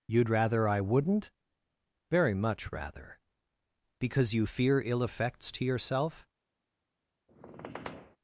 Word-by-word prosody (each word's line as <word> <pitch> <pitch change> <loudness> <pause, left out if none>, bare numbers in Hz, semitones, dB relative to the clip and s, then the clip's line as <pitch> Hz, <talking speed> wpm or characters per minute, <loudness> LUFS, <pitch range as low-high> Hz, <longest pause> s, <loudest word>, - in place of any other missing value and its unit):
"You'd 115 0 +3
rather 110 0 +3
I 105 -1 +1
wouldn't?" 140 - +1 0.8
"Very 170 -7 +4
much 105 +2 -3
rather." - - -11 0.8
"Because 125 -2 +1
you 110 -1 +2
fear 130 +6 +2
ill 120 +1 -1
effects 120 +2 -3
to 125 - -4
yourself?" 130 +5 -2
120 Hz, 100 wpm, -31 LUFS, 110-135 Hz, 0.8 s, Very